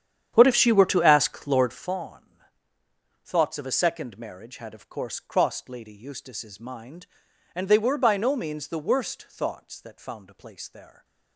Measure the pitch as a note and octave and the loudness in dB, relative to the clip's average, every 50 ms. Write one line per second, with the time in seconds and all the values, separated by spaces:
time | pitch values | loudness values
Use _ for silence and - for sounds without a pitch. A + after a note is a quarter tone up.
0 | _ _ _ _ _ _ _ A3+ A#3+ C4 - - - A#3+ A3+ G3 F#3+ F#3 - F3+ | _ _ _ _ _ _ _ 6 6 6 6 4 2 4 6 6 4 4 4 4
1 | E3 D#3+ D3 D3 - - - - - C#3+ C#3 C3 B2+ A#2+ - - - - F#3 F#3 | 6 6 6 6 4 -2 -6 -10 -4 0 2 2 2 2 0 -8 -8 -6 -6 -6
2 | D#3+ G#2+ D2 A#1 G#1 _ _ _ _ _ _ _ _ _ _ _ _ _ _ _ | -6 -10 -14 -20 _ _ _ _ _ _ _ _ _ _ _ _ _ _ _ _
3 | _ _ _ _ _ - - F3 D#3 - - - B2 C3+ C#3+ - - E3+ - - | _ _ _ _ _ 0 2 2 2 2 0 -8 -6 -4 -2 0 0 0 0 -2
4 | C#3+ B2 G2+ G#2+ A#2 G#2+ F#2 F#2 G#2+ B2 - - A#2+ A2 G#2 G#2 - _ - C#3+ | -10 -10 -8 -10 -12 -12 -10 -12 -14 -16 -14 -12 -12 -12 -12 -14 -20 _ -6 -6
5 | C3 A2+ - - _ _ - F#3 E3 B2+ - - _ - B2+ B2 A2+ G#2+ G#2 G2 | -6 -6 -8 -12 _ _ 0 0 0 2 -2 -8 _ -10 -12 -12 -12 -14 -16 -14
6 | A2 C#3 C#3 - _ C3 A2+ - - G#2+ F#2+ G2 A2+ B2 B2+ A2+ A2+ B2 D3+ F3+ | -12 -12 -12 -12 _ -14 -14 -14 -14 -14 -16 -14 -12 -12 -12 -12 -12 -14 -16 -16
7 | - _ _ _ _ _ _ _ _ _ _ F3 F#3+ F3+ G#3 G#3+ G#3 B3 C#4 C4 | -18 _ _ _ _ _ _ _ _ _ _ -8 4 4 4 4 4 0 0 2
8 | B3+ A3+ G#3 G3 G3+ B3+ D4 B3+ F3+ D3+ D3+ D3+ D3 - E3+ D#3+ D3 F3 B3 C4+ | 2 2 2 2 0 0 0 -2 -4 -6 -6 -8 -8 -6 -6 -6 0 0 0 0
9 | G#3+ - - - - _ - - D3+ A#2 F2+ - _ _ - - _ A#2 G#2+ _ | 0 -6 -12 -14 -18 _ -8 -4 -4 -4 -4 -8 _ _ -20 -16 _ -18 -18 _
10 | - - A#2+ G#2+ G2 F#2+ G2+ _ - A2+ G2+ - - - _ G#2+ F#2 E2+ - - | -12 -10 -10 -10 -12 -20 -20 _ -18 -18 -16 -16 -16 -16 _ -20 -20 -20 -20 -20
11 | _ _ _ _ _ _ _ | _ _ _ _ _ _ _